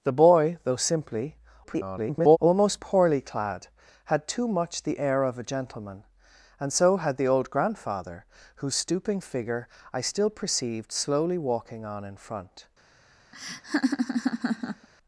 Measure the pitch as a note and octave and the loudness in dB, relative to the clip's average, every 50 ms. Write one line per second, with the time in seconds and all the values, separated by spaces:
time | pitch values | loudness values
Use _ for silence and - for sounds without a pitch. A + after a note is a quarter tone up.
0 | _ C#3 B2+ C3+ D#3+ F3 F3 E3 D3+ D#3+ F3 - _ B2+ B2+ B2 - - E3+ D#3 | _ -2 6 8 10 10 10 8 6 2 -2 -4 _ -2 -2 0 0 0 0 -2
1 | C#3+ - A#2+ A2 A#2+ D#3 - - - - - - - - - - G2 F#2+ F#2+ F#2 | -2 -4 -6 -6 -6 -6 -10 -16 -20 -20 -20 -20 -16 -6 -6 -6 -6 -6 -6 -4
2 | G#2+ A#2 D3 - B2+ C#3+ D#3 E3 D#3 E3+ F3+ G3 G#3 G3+ - - - - - F#3+ | -4 -4 -2 4 8 8 8 8 6 4 4 4 4 2 2 -4 -6 0 4 4
3 | F3+ E3+ D3 C3+ - - - A#2 G#2 G2+ F#2+ F#2 - - _ _ - - - _ | 4 4 2 0 -2 -6 -6 -4 -4 -4 -6 -8 -12 -18 _ _ -20 -20 -20 _
4 | _ - D#3 D3 - - - - B3 A#3 G3+ E3+ E3+ E3 - - _ D#3+ - - | _ -2 -2 -2 -2 -4 -4 -4 -2 0 0 -2 -2 -2 -6 -8 _ -6 -4 -2
5 | C#3+ C#3 C3+ C3+ C3+ C3 A#2 B2 A2+ - C3+ C3+ C3 A#2+ - A#2+ G#2 G2+ G2 G2 | -2 0 2 2 0 0 -2 -6 -8 -6 -6 -6 -6 -8 -12 -12 -12 -12 -14 -16
6 | - _ _ _ _ - - - - - _ _ C#3+ C#3 - - F3 F3+ G3 F#3 | -18 _ _ _ _ -20 -20 -20 -20 -20 _ _ -6 -4 0 4 4 4 4 4
7 | D#3+ D3+ C3 - C3+ B2+ C3 C3 B2 - - C3+ D#3+ G#3+ G#3+ - - A#2 G2+ F#2+ | 0 -2 -2 0 2 4 4 2 2 0 -2 0 0 0 -4 -6 -6 -6 -6 -4
8 | F2 F#2 E2+ F2+ - _ - - - - _ - C#3 C#3 - - - - E3 F#3 | -6 -10 -14 -14 -16 _ -20 -20 -20 -20 _ -8 -6 -4 -4 -4 -2 -2 -4 -2
9 | - - G#3 F#3+ - - - C3 A2 A2+ A#2 A#2+ A#2+ _ - - - - - B2+ | -2 -4 -4 -4 -6 -6 -6 -6 -4 -2 -4 -4 -6 _ -20 -20 -18 -8 -8 -6
10 | B2 - - G3 G#3 G#3+ G#3 - - F3 - - B2+ A#2+ A2+ A2 A2 - - - | -6 -4 -2 0 -2 -2 -2 -4 -6 -4 -4 -4 -2 -4 -6 -6 -8 -8 -8 -6
11 | - - C#3+ D3 D#3+ F3 F3+ F3 D3+ B2+ A#2+ A2+ - - A#2+ A2+ A2 G#2+ G#2 G#2 | -2 0 0 0 0 0 -2 -2 -2 -2 -2 -2 -4 -10 -14 -12 -10 -8 -8 -8
12 | G2+ G2 G2 F#2+ - - A2+ G2+ F2+ G2 _ - - _ _ _ _ _ _ _ | -10 -12 -14 -16 -12 -10 -8 -8 -10 -12 _ -20 -20 _ _ _ _ _ _ _
13 | _ _ _ _ _ _ - - - - - - - - - D4 - B3+ C#4+ - | _ _ _ _ _ _ -20 -18 -14 -14 -14 -16 -10 -4 -2 0 0 0 0 -2
14 | B3 - - B3 - C4+ - - - G#3 A3+ - - - G#3 - - _ _ _ | -4 -2 -2 -4 -2 -4 -4 -4 -4 -4 -4 -6 -6 -12 -12 -14 -16 _ _ _
15 | _ | _